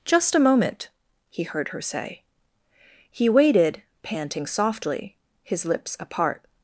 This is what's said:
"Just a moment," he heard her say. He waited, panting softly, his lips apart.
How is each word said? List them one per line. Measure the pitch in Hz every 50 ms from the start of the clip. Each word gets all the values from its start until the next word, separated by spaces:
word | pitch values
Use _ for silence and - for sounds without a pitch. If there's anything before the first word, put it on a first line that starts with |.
| _
"Just | - 339 339 339 - -
a | 320
moment," | 277 262 269 247 180 - - _ - - _ _ _ _ _ _ _ _
he | - - 165
heard | - - 156 139 -
her | - 135
say. | 143 - - 123 - - - - _ _ _ _ _ _ _ _ _ _ _ _ _ _ _ _ _ _
He | _ - 240
waited, | 233 220 269 294 302 254 190 165 156 151 - _ _ _ _
panting | - - 214 160 151 147 - 156 147
softly, | - - - 208 220 220 - - - - - - 196 _ _ _ _ _ _ _
his | - 190 175 -
lips | 165 165 - _ - - -
apart. | - _ - - 170 147 - - _ _ _ _